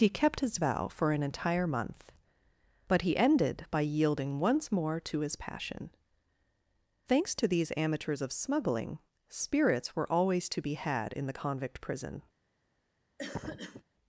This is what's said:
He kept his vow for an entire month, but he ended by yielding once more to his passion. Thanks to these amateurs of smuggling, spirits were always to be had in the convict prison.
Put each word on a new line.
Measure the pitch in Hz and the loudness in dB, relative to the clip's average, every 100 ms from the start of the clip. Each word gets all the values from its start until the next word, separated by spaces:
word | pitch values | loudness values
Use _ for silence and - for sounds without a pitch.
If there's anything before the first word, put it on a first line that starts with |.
He | 214 | 4
kept | - 302 - | 4 2 2
his | 247 - | -4 0
vow | 151 - 87 | 0 0 -4
for | - 151 | 0 0
an | 151 | 2
entire | 143 - 175 175 180 | -2 -2 -2 0 0
month, | 127 - - - - _ _ _ _ _ _ - | -2 -4 -10 -20 -20 _ _ _ _ _ _ 2
but | 180 | 2
he | 180 | 4
ended | - 254 302 139 - - | 4 6 6 4 0 -2
by | 156 | 0
yielding | 151 151 151 147 135 139 | 0 2 2 2 -2 0
once | 180 302 - | 2 2 2
more | 190 156 160 | 0 0 -4
to | - 151 | -4 -4
his | 151 | -2
passion. | - - - - - - _ _ _ _ _ _ _ _ _ _ _ - | -6 -10 -10 -8 -8 -12 _ _ _ _ _ _ _ _ _ _ _ 2
Thanks | 262 381 | 2 2
to | - 208 | 0 2
these | 175 160 - | 2 0 0
amateurs | 156 151 - 143 | 0 0 -2 -2
of | 135 | -2
smuggling, | - - 294 196 113 117 156 _ _ _ | -4 -2 0 0 0 -2 -10 _ _ _
spirits | - - 285 277 123 - | -8 0 2 4 2 -2
were | - - | -4 0
always | 170 190 180 - | 2 4 2 0
to | - | -4
be | 143 | -4
had | 151 156 127 107 | -4 -2 -2 -2
in | - 135 | -4 -4
the | |
convict | - 143 135 127 - | -4 -4 -4 -6 -8
prison. | - 139 139 - _ _ _ _ _ _ _ _ _ _ 262 - - - 214 - _ _ | -8 -6 -6 -10 _ _ _ _ _ _ _ _ _ _ -8 -6 -8 -10 -14 -16 _ _